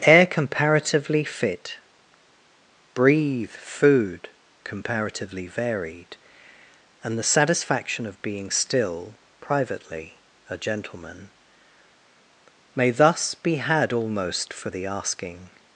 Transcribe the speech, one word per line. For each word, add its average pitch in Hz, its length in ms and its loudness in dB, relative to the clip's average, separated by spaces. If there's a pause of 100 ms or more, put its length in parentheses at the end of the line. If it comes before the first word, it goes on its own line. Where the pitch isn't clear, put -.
Air 170 220 10
comparatively 151 960 0
fit - 540 -4 (1160)
breathe, 135 560 2
food 117 800 2 (340)
comparatively 101 840 -6
varied, 90 720 -6 (880)
and 113 160 -4
the 110 40 -4
satisfaction 147 840 0
of 98 160 -12
being 101 260 -8
still 98 680 -2 (240)
privately 92 800 -6 (300)
a 95 80 -8
gentleman, 95 720 -8 (1400)
may 123 160 2
thus 151 460 4
be 165 200 -2
had 139 380 0
almost 107 580 -2
for - 200 -10
the 92 160 -6
asking. 92 640 -8 (260)